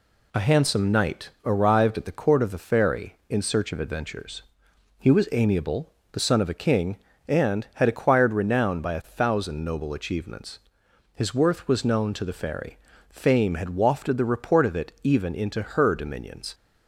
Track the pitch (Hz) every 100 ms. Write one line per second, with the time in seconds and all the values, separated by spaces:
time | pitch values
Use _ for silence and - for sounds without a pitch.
0 | _ _ _ 110 104 151 143 101 98 107
1 | 85 - - _ - 101 104 110 110 110
2 | - - - 147 110 92 - 117 101 62
3 | - _ _ 110 - 110 101 80 78 78
4 | - - - - - _ _ _ _ _
5 | 131 170 - 123 110 95 73 87 165 _
6 | _ - - 120 90 87 - 117 87 98
7 | _ _ - 151 123 101 - - 123 113
8 | - 127 123 107 101 123 107 87 80 80
9 | - - 120 107 92 76 80 82 76 73
10 | - 87 80 53 - - _ _ _ _
11 | _ - 107 123 165 170 - 127 123 113
12 | 107 101 92 - 78 - - - _ -
13 | _ - 139 127 104 82 90 90 113 143
14 | - 127 117 120 - 165 123 85 - _
15 | 143 135 90 85 104 113 104 - 131 76
16 | 76 65 60 - - - _ _